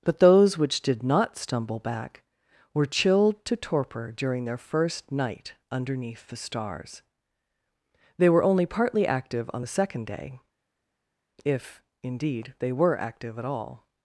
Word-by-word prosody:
But 170 Hz, -2 st, 0 dB
those 190 Hz, +1 st, +9 dB
which 150 Hz, -2 st, +1 dB
did 125 Hz, -3 st, -1 dB
not 135 Hz, +3 st, +2 dB
stumble 115 Hz, -2 st, -4 dB
back 115 Hz, 0 st, -8 dB, 0.5 s
were 150 Hz, -1 st, +2 dB
chilled 200 Hz, +8 st, +4 dB
to 240 Hz, -, 0 dB
torpor 130 Hz, -, -4 dB
during 125 Hz, +1 st, -3 dB
their 120 Hz, +1 st, -5 dB
first 160 Hz, +6 st, -3 dB
night 135 Hz, -6 st, -5 dB, 0.2 s
underneath 125 Hz, -3 st, -6 dB
the 120 Hz, -, -11 dB
stars. 110 Hz, -3 st, -8 dB, 1.2 s
They 175 Hz, 0 st, +7 dB
were 170 Hz, 0 st, +6 dB
only 190 Hz, -2 st, +4 dB
partly 215 Hz, +1 st, +1 dB
active 125 Hz, -5 st, -3 dB
on 125 Hz, -, -6 dB
the 125 Hz, -, -7 dB
second 125 Hz, -, -2 dB
day, 125 Hz, +5 st, -11 dB, 1.1 s
if, 135 Hz, -4 st, -3 dB, 0.2 s
indeed, 125 Hz, -1 st, -5 dB
they 125 Hz, +1 st, -2 dB
were 165 Hz, +3 st, +2 dB
active 115 Hz, 0 st, -9 dB
at 120 Hz, -, -7 dB
all. 130 Hz, -, -7 dB
130 Hz, 145 wpm, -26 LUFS, 120-170 Hz, 1.2 s, those